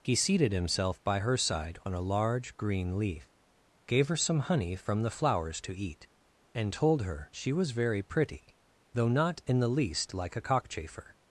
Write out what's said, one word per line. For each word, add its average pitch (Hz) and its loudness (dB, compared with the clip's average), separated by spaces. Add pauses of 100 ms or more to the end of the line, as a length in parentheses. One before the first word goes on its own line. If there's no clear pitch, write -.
He 127 2
seated 165 4
himself 92 0
by 101 2
her 120 2
side 82 -2
on 98 -4
a 90 -2
large 110 0
green 95 0
leaf, 98 -4 (580)
gave 135 4
her 160 -2
some 165 2
honey 92 0
from 104 0
the 117 0
flowers 90 0
to 92 -10
eat, 92 -8 (480)
and 104 -2
told 151 2
her 73 -6
she - -4
was 165 0
very 113 0
pretty, - -2 (380)
though 120 2
not 156 2
in 127 4
the 123 4
least 117 0
like 90 -6
a 113 -4
cockchafer. - -4 (160)